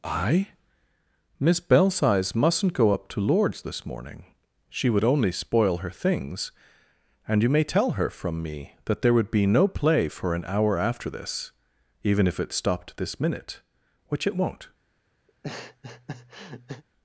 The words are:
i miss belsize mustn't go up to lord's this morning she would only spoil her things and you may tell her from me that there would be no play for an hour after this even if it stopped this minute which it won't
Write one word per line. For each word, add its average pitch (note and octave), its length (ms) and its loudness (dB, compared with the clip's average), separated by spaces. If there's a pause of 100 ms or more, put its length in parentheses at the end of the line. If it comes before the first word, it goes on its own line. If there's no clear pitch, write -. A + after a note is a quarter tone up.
i G2 440 0 (920)
miss E3+ 200 2
belsize C3 720 4
mustn't E3+ 400 2
go A2 180 4
up G2+ 200 -2
to - 100 -4
lord's C#3+ 440 0
this - 220 -8
morning B1+ 380 -10 (460)
she - 180 -2
would G#2 160 4
only A#2+ 280 2
spoil G2+ 460 0
her F2+ 120 -6
things F#2 640 -6 (760)
and G#2+ 140 2
you A#2+ 80 2
may D3+ 160 2
tell A3+ 260 0
her G2 160 -2
from E2 340 -6
me D2+ 340 -8 (100)
that - 160 -2
there A#2+ 120 4
would A2+ 160 2
be G2+ 160 2
no B2+ 220 4
play C#3 400 0
for E2+ 260 -4
an E2+ 120 -4
hour G#2 320 0
after G#2 320 -2
this - 420 -10 (520)
even G2+ 240 2
if E2 100 -4
it E2+ 140 -4
stopped - 440 -4
this - 220 -6
minute - 420 -6 (460)
which - 180 -6
it F#3+ 120 -2
won't D#3+ 320 -4 (2250)